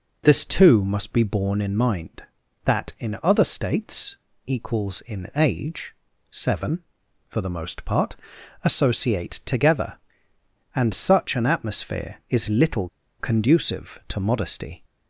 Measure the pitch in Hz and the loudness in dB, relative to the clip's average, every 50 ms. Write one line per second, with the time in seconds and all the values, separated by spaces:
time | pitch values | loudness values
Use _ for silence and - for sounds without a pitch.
0 | _ _ _ _ - 151 143 - - - - - 190 170 123 104 95 98 101 101 | _ _ _ _ 4 6 6 6 2 -2 4 8 8 8 8 6 4 0 -2 -2
1 | - - - 120 113 101 - 101 95 98 101 101 101 98 98 107 123 123 104 87 | -4 0 0 0 0 2 0 -2 0 0 0 -2 -2 -2 0 0 0 0 0 -2
2 | 82 - _ - - _ _ _ _ _ _ _ _ - 113 101 - - - _ | -6 -10 _ -20 -20 _ _ _ _ _ _ _ _ 0 0 0 -4 -8 -10 _
3 | 123 110 107 - - 165 208 - - - - - - 92 117 220 - - - - | -6 -6 -6 -2 0 2 4 4 4 2 2 -2 -2 -2 -2 -2 -2 -4 -6 -4
4 | - - - _ _ _ _ _ _ - 135 117 - - 117 110 104 101 92 - | -4 -6 -10 _ _ _ _ _ _ -6 -6 -6 -4 -4 -2 -2 -2 -2 -6 -6
5 | - - 110 98 92 - - 143 160 131 85 85 - 160 165 - - - _ _ | -8 -8 -8 -8 -8 -6 0 0 2 2 0 -2 -6 -8 -8 -8 -12 -14 _ _
6 | _ _ _ _ _ _ - - - - 104 82 - 110 156 180 _ _ _ _ | _ _ _ _ _ _ -8 -4 -2 -2 -2 -2 -2 -4 -4 -6 _ _ _ _
7 | _ _ _ _ _ _ - 113 90 92 87 85 82 - - - - - 107 127 | _ _ _ _ _ _ -6 -4 -4 -4 -6 -4 -4 -6 -6 -6 -4 -2 -2 -2
8 | 202 - - - - - - - - - - - - 165 - - 147 127 117 - | -2 -4 -8 -18 -18 -20 -20 -20 -20 -20 -20 -2 0 0 2 4 2 2 2 2
9 | - 127 107 90 87 - - - _ - 135 120 131 151 160 135 82 - - _ | 0 0 0 -2 -2 -6 -8 -8 _ -4 -2 2 2 2 2 2 -2 -6 -8 _
10 | _ _ _ _ _ _ _ _ _ _ _ _ _ _ - 135 123 113 101 - | _ _ _ _ _ _ _ _ _ _ _ _ _ _ -2 0 0 2 2 0
11 | - - 190 - - - - 127 117 131 165 - - 110 - - - - 104 90 | 4 4 4 4 4 -2 -4 0 0 0 0 -2 -2 -4 -4 -4 -4 -4 -6 -8
12 | - - - - _ _ - 117 - - 107 113 160 156 - 113 92 90 _ _ | -8 -10 -14 -18 _ _ 0 0 0 2 2 2 2 2 0 -4 -6 -6 _ _
13 | _ _ _ _ - - 117 110 104 123 160 165 - - 92 85 85 - - - | _ _ _ _ -4 0 0 2 4 4 2 2 2 -2 -4 -6 -10 -14 -20 -20
14 | _ - - 101 95 104 120 113 85 - - - - 67 87 - - _ _ _ | _ -8 -6 -2 0 0 0 0 0 -4 -4 -4 -6 -12 -12 -16 -20 _ _ _
15 | _ | _